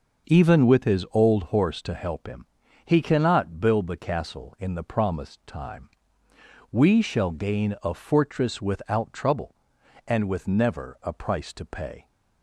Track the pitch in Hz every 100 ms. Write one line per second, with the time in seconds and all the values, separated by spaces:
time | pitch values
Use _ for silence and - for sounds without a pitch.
0 | _ _ - 165 165 170 123 127 - 95
1 | 87 110 113 107 85 107 90 - - 85
2 | 90 76 - 62 - _ _ _ - 170
3 | - 156 160 175 82 82 110 107 87 87
4 | - 82 80 - 65 - 95 87 80 -
5 | 107 80 67 - - - 65 - - _
6 | _ _ _ _ - - _ 101 160 226
7 | 208 123 92 78 101 104 104 101 95 85
8 | - 147 147 - 123 - 98 98 - 107
9 | 110 - 127 143 - _ _ _ _ -
10 | - 117 101 92 - 98 117 73 64 -
11 | 87 - - 90 - - 85 - 71 -
12 | _ _ _ _